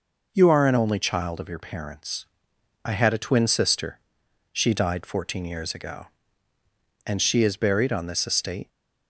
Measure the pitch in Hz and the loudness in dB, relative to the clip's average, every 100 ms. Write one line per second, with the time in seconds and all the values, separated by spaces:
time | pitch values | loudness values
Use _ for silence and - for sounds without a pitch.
0 | _ _ _ - 180 147 139 123 110 104 | _ _ _ 6 6 8 6 4 2 0
1 | - 90 87 85 92 82 - 90 76 71 | 0 -2 -4 -8 -8 -10 -10 -10 -10 -12
2 | - - - _ _ _ _ _ - 101 | -12 -12 -12 _ _ _ _ _ -6 2
3 | 113 110 - 123 113 - 101 - - - | 2 2 2 2 2 2 0 -2 -6 -10
4 | _ _ _ _ _ - 127 110 92 87 | _ _ _ _ _ -2 0 2 0 -2
5 | - 101 85 95 87 85 82 - 82 - | -6 -8 -6 -8 -8 -8 -8 -10 -12 -14
6 | - _ _ _ _ _ _ _ _ _ | -16 _ _ _ _ _ _ _ _ _
7 | - 98 - 120 110 98 107 98 127 101 | -4 -2 0 2 2 2 0 2 0 -2
8 | 85 85 - - - 90 - _ _ _ | -4 -6 -4 -4 -6 -10 -12 _ _ _